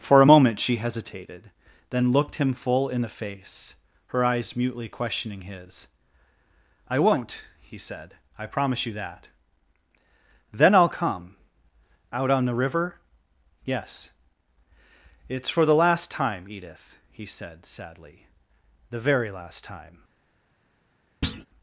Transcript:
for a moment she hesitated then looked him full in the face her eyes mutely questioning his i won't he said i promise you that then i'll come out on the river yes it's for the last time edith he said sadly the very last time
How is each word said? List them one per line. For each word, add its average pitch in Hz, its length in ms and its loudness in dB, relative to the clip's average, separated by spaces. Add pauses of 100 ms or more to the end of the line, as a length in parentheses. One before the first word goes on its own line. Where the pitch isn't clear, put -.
for 139 180 8
a 135 120 8
moment 135 320 8
she 123 160 -2
hesitated 104 720 -8 (400)
then 123 220 2
looked 143 240 2
him 135 180 0
full 131 340 0
in 123 140 -2
the 117 60 -4
face - 680 -12 (320)
her 123 180 0
eyes 120 320 0
mutely 120 320 -4
questioning 110 540 -6
his 90 460 -14 (1000)
i 131 120 0
won't 156 420 0 (180)
he - 180 -16
said 87 360 -12 (240)
i 107 80 -8
promise 135 400 -2
you 117 60 -6
that 95 360 -10 (1200)
then 151 220 6
i'll 175 140 8
come 95 460 -6 (760)
out 131 180 0
on 131 160 4
the 123 80 0
river 135 460 -2 (640)
yes - 480 -8 (1160)
it's 131 220 -6
for 165 160 2
the 151 80 6
last 165 380 4
time 101 360 -4
edith 90 520 -16 (100)
he 107 160 -12
said 85 400 -12
sadly 82 640 -16 (600)
the 120 100 -6
very 120 320 2
last 87 320 -12
time 82 340 -16 (1600)